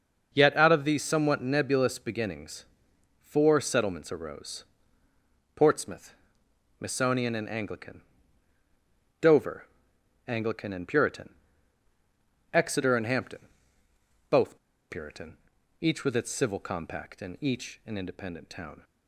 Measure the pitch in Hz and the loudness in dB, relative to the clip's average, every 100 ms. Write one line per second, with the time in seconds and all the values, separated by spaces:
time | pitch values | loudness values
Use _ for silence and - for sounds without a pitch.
0 | _ _ _ 143 143 147 160 160 139 147 | _ _ _ 4 4 6 6 6 2 -2
1 | - 156 147 147 127 143 131 135 127 - | 0 0 2 0 0 -2 2 2 2 -2
2 | - 107 107 73 - - - _ _ _ | -8 -4 -4 -6 -12 -18 -18 _ _ _
3 | _ _ _ 147 151 151 - 127 104 85 | _ _ _ 4 6 6 2 0 0 -4
4 | 71 82 80 71 - - - _ _ _ | -8 -8 -8 -12 -12 -14 -16 _ _ _
5 | _ _ _ _ _ - 151 - - 90 | _ _ _ _ _ 4 4 4 -8 -12
6 | - - _ _ _ _ _ _ 107 - | -16 -20 _ _ _ _ _ _ -10 -2
7 | 131 127 120 113 107 113 101 87 - - | 0 0 -2 -4 -6 -6 -8 -10 -14 -20
8 | _ _ _ _ _ _ _ _ _ _ | _ _ _ _ _ _ _ _ _ _
9 | _ _ 160 147 85 80 - _ _ _ | _ _ 8 8 6 -12 -20 _ _ _
10 | _ _ - 113 110 110 104 92 90 147 | _ _ -6 -2 -2 -4 -6 -8 -2 0
11 | 107 - - _ _ _ _ _ _ _ | 0 -4 -18 _ _ _ _ _ _ _
12 | _ _ _ _ _ - - - 135 123 | _ _ _ _ _ -2 0 0 2 0
13 | 110 127 98 - - _ _ _ _ _ | 0 -4 -6 -16 -18 _ _ _ _ _
14 | _ _ _ 143 104 - _ _ _ 90 | _ _ _ 2 2 -6 _ _ _ -12
15 | 76 - 80 - _ _ _ _ 165 143 | -12 -14 -16 -16 _ _ _ _ -2 0
16 | 139 117 - - 127 98 - 90 78 85 | -2 -2 -4 -2 -2 -2 -4 -6 -6 -10
17 | - - 92 - 147 120 - - 113 104 | -12 -12 -12 -4 -4 -4 -6 -16 -10 -8
18 | 92 - 95 82 - - 80 - _ _ | -8 -8 -10 -10 -14 -12 -12 -14 _ _